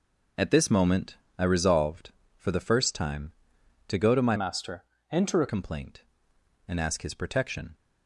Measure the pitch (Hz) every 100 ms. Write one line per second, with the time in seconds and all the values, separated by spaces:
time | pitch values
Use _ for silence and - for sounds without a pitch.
0 | _ _ _ - 98 160 - 101 90 92
1 | - - _ - 92 92 92 82 76 80
2 | - _ _ _ - 87 - 117 - -
3 | 76 73 76 _ _ _ _ _ - 98
4 | 107 127 120 104 92 - - 90 _ _
5 | _ 160 196 185 151 104 - 76 67 -
6 | _ _ _ _ _ _ - 87 78 -
7 | 76 - 90 131 127 - - - _ _